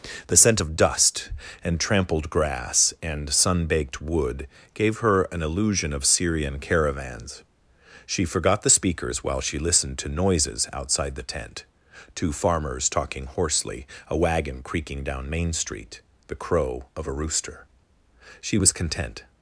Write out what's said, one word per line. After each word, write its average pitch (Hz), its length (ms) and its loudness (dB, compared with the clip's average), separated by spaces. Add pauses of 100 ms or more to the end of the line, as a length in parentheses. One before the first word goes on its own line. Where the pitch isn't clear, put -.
(260)
The 90 100 6
scent 110 240 8
of 80 160 -2
dust - 560 2 (320)
and 85 160 0
trampled 87 500 2
grass 71 720 0
and 76 300 -4
sun 87 340 2
baked 78 340 0
wood 76 480 -2 (260)
gave 107 240 2
her 98 340 4
an 85 100 -4
illusion 90 500 0
of 71 140 -4
Syrian 76 520 0
caravans; 67 880 -2 (600)
she - 180 0
forgot 95 380 2
the 139 100 4
speakers - 500 2
while 67 200 -2
she - 160 -4
listened 69 400 0
to - 100 -6
noises 73 640 0
outside 71 440 -4
the 62 160 -12
tent: - 340 -12 (480)
two 80 180 -2
farmers 73 560 0
talking 69 380 -4
hoarsely, - 600 -2 (220)
a - 80 -2
wagon 78 460 0
creaking 69 420 -6
down 67 240 -6
Main 82 240 -2
Street, - 500 -8 (260)
the - 80 -8
crow 64 480 0 (120)
of 78 100 -6
a 71 60 -4
rooster. - 560 -4 (720)
She - 180 -2
was 95 160 6
content. 76 520 -6 (180)